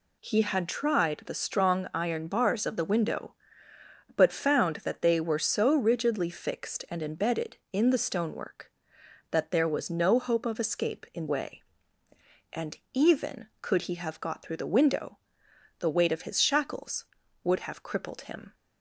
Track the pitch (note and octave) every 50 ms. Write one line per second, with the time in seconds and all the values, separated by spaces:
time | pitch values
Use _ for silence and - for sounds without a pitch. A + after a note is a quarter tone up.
0 | _ _ _ _ - - - G#3+ G#3+ - - F#3+ F3 E3+ - - - D4 D#4 A3+
1 | E3+ D#3 D3+ - - - - - - - - G3+ F#3+ F#3 F3+ F#3 F#3 - - E3
2 | E3+ E3+ E3 D#3+ D#3+ E3 G3 A3 B3+ G#3 F3 G#3+ - - A3+ G3 D#3+ F3+ G3+ A#3
3 | G#3+ - - - - - _ _ _ _ - - - - - - - - - -
4 | _ _ - - F#3+ F3 - - - C#4+ D4 C4 F#3+ E3 D3+ - - D#3 D3 _
5 | - E3+ E3+ E3 D#3+ F3 D3+ D#3 - - - - G#3 C4 D#4 D4 A3 A3 B3 A#3
6 | - A#3+ A3 G#3+ F3 F3 - - - D3 - - - - - - - _ F3 E3+
7 | D#3 D3+ D#3 D#3+ G3+ A#3+ A#3 - - - - _ _ _ - G3 A3+ B3+ B3+ A#3+
8 | - - - F3 E3+ D#3 - C2+ - - - - - _ _ _ _ _ _ -
9 | - - - - _ _ - D#3+ D#3 _ - E3 E3 E3 D#3 - - - E3+ E3+
10 | E3+ F3+ A3 B3+ - - A#3 A3+ - A#3 A3 - A3+ - - - G#3+ - - -
11 | - - - E3+ E3 D3+ D3 C3+ - - - - _ _ _ _ _ _ _ _
12 | _ _ - _ _ _ - _ _ _ - E3 E3 D3+ - - _ _ - B3+
13 | D4 F4 D#4+ - - - - - - _ _ _ - - G3+ F3 - - F3 E3+
14 | F3+ D#3+ D#3+ - - E3 D#3 - - - E3 D#3 - D3 D#3+ A#3 D#4 C#4+ - -
15 | - - - _ _ _ _ _ _ _ _ _ _ _ _ _ - E3 C#3+ F3
16 | F3 E3 D#3+ D#3+ - - - - - - C4+ D4+ D4 D4 - - - - - -
17 | - _ _ _ _ _ _ _ _ F3 F#3 F3+ - - - - _ - - G3
18 | - - - - - - - - - - _ _ _ _ _ _